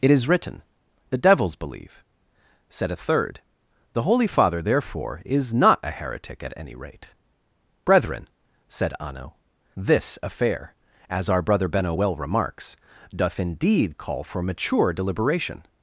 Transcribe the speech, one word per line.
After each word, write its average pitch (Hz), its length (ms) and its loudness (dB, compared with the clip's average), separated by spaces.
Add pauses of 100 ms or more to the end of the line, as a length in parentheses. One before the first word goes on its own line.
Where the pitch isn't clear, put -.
"It 135 80 6
is 131 180 6
written, - 360 -2 (460)
'the 131 100 -2
devils 131 360 4
believe,'" 58 480 -12 (680)
said 90 220 -4
a 87 40 -2
third: 117 460 -2 (520)
"the 127 100 0
Holy 226 240 4
Father, 87 340 4
therefore, 85 640 -2
is 131 280 -2
not 175 300 6
a - 80 -4
heretic - 500 -10
at - 160 -8
any 69 160 -12
rate." 65 360 -16 (760)
"Brethren," 113 420 4 (400)
said - 320 -2
Anno, 67 360 -10 (400)
"this 107 480 0
affair, - 520 -2 (340)
as 92 200 -2
our 92 120 4
brother 95 260 2
Benno 90 260 0
well 90 240 0
remarks, 76 600 -4 (380)
doth 90 240 -2
indeed 98 580 0
call 71 260 -6
for 87 200 -6
mature 95 500 0
deliberation. 98 720 -4 (180)